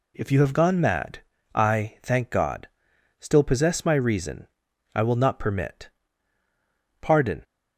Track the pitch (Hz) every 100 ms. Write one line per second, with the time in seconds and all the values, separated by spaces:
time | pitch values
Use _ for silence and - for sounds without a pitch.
0 | _ - - 139 143 139 170 185 143 82
1 | - - _ _ _ - 107 110 104 -
2 | - 127 117 98 76 55 - _ _ _
3 | _ _ - 151 143 131 160 165 170 147
4 | 120 101 82 64 - _ _ _ _ 107
5 | 113 120 131 - 110 98 76 - - _
6 | _ _ _ _ _ _ _ _ _ _
7 | - 156 120 71 - _ _